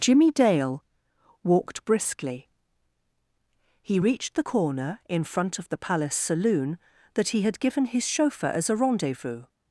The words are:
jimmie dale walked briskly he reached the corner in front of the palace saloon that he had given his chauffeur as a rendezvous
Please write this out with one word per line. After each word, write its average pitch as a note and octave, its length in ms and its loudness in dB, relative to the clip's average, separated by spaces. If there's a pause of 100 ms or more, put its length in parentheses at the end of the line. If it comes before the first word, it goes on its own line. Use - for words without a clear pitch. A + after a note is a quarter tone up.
jimmie D4 300 6
dale D3+ 520 2 (600)
walked - 420 2
briskly C#3 640 -2 (1300)
he G3 160 0
reached A3 380 0
the D4+ 80 0
corner D#3 680 -2
in E3 160 0
front F#3 340 -4
of - 120 -14
the D#3 80 -4
palace D3+ 360 -2
saloon E3 600 0 (380)
that - 140 0
he A3 120 0
had G#3 180 -2
given C4 280 0
his A#3+ 200 -4
chauffeur - 420 0
as - 200 -2
a A3 80 0
rendezvous C#3 680 -2 (260)